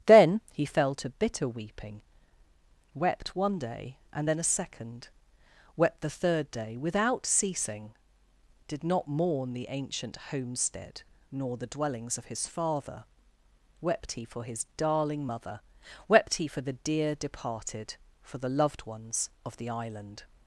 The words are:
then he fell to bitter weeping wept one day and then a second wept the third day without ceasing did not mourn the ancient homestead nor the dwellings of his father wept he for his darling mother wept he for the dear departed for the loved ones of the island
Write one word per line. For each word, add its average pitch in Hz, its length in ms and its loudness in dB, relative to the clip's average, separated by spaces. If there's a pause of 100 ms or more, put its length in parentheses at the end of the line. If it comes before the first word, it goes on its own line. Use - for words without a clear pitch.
then 208 340 12 (100)
he 147 140 -2
fell 143 300 2
to - 140 -8
bitter 208 380 -2
weeping 107 540 -10 (920)
wept - 420 -2
one 190 240 0
day 117 380 -8 (140)
and 151 180 -2
then 156 120 2
a - 140 0
second 120 560 -8 (640)
wept 165 260 4
the 151 80 -4
third 165 420 0
day 113 260 -6
without 196 480 0
ceasing 107 680 -2 (800)
did 147 120 -6
not 175 280 0
mourn 143 420 0
the 123 180 -6
ancient 135 480 -8 (140)
homestead 123 720 -6 (300)
nor 131 240 -4
the 120 100 -8
dwellings 123 500 -4
of 120 80 -12
his - 220 -8
father 156 560 -4 (800)
wept - 320 -2
he 117 100 -8
for 117 200 -10
his 135 220 -8 (120)
darling 151 500 2
mother 110 360 -8 (460)
wept - 280 6
he 165 100 -2
for 143 160 -6
the 131 120 -6
dear 151 420 0
departed 113 800 -8 (260)
for - 160 -12
the 127 120 -2
loved 147 360 2
ones 110 440 -6 (140)
of 120 120 -6
the 120 140 -8
island 107 560 -8 (220)